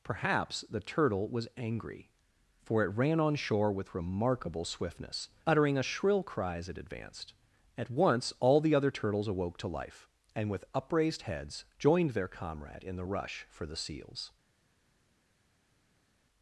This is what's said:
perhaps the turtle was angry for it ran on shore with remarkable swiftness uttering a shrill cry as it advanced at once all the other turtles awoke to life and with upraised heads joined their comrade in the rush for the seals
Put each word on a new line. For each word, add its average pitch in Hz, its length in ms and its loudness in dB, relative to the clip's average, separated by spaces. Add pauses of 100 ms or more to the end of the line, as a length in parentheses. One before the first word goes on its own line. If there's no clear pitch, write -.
perhaps - 580 -2
the - 180 -6
turtle 107 500 2
was 117 260 -4
angry - 560 -6 (520)
for 110 200 4
it 98 140 0
ran 151 220 4
on 151 160 4
shore 104 360 2
with 95 220 -4
remarkable 92 720 0
swiftness - 640 -6 (160)
uttering 151 320 4
a 131 60 2
shrill 190 400 2
cry 90 340 -4
as 87 100 -6
it 85 100 -8
advanced - 560 -12 (440)
at 120 140 -6
once 127 480 2
all 139 220 6
the 156 140 4
other 139 160 4
turtles 104 360 0
awoke 90 300 -2
to - 100 -8
life 71 400 -8 (260)
and 107 160 -2
with 98 140 -2 (100)
upraised 160 500 0
heads 76 420 -8 (120)
joined 160 340 6
their 98 180 -2
comrade 76 560 -10
in 92 100 -6
the 90 80 -6
rush 90 480 -6
for - 160 -8
the 78 120 -8
seals - 540 -10 (2000)